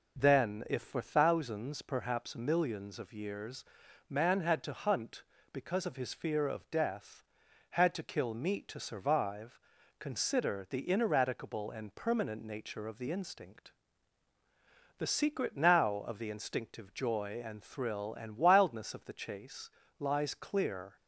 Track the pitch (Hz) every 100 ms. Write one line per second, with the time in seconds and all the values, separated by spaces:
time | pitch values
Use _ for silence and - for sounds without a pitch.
0 | _ - 139 139 110 104 - 131 - 131
1 | - - 160 170 123 104 123 147 - 131
2 | 120 120 - 120 120 165 147 104 101 98
3 | 98 107 104 101 107 131 - - - -
4 | _ 139 170 190 165 165 - 131 208 160
5 | 113 - - _ _ - - 175 165 135
6 | 123 - 160 151 143 117 - 160 135 101
7 | - - _ _ _ - _ - 180 -
8 | - 156 123 110 156 202 - - - 104
9 | 107 151 104 104 117 - _ _ _ _
10 | - - - 269 147 147 95 127 175 196
11 | 220 147 127 123 - 110 104 117 107 -
12 | - 233 143 107 107 107 - - 107 110
13 | 127 190 185 - 90 107 - _ _ _
14 | _ _ _ _ _ _ _ - _ _
15 | 160 - 294 294 247 - 165 175 113 104
16 | 113 107 110 107 - 135 113 - 98 -
17 | 127 110 101 110 120 107 - - 123 104
18 | 104 120 113 107 170 196 180 113 - 117
19 | - - - 101 120 - - _ _ _
20 | 139 143 147 - - 196 151 95 95 -